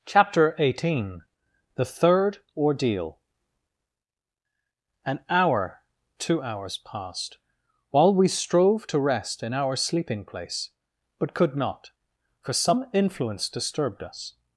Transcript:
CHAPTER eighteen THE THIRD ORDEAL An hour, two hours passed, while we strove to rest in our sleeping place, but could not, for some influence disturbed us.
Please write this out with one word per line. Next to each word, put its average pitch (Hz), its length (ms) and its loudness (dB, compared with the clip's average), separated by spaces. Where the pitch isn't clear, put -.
CHAPTER 175 500 4
eighteen 127 640 -2
THE 127 100 0
THIRD 190 540 2
ORDEAL 127 640 0
An 139 240 -4
hour, 151 540 0
two 165 240 -2
hours 101 360 -8
passed, - 580 -12
while 170 240 6
we 190 120 4
strove 190 600 2
to 147 140 -2
rest 135 420 -2
in 117 100 -6
our 135 240 -2
sleeping 127 480 -4
place, - 460 -10
but 143 160 -4
could 147 220 0
not, 123 340 -6
for 135 120 -6
some 254 400 2
influence 156 560 -2
disturbed 117 540 -4
us. - 320 -16